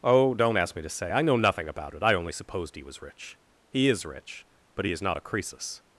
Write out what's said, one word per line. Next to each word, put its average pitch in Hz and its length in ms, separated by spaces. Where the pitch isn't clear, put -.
"Oh, 131 300
don't 113 240
ask 87 180
me 80 60
to 78 80
say! 87 240
I 120 100
know 156 140
nothing 101 320
about 73 260
it; 78 100
I 110 100
only 85 180
supposed - 440
he 76 80
was 69 180
rich." - 360
"He 135 200
is 104 160
rich; - 420
but 95 100
he 92 60
is 80 100
not 95 160
a - 40
Croesus." - 600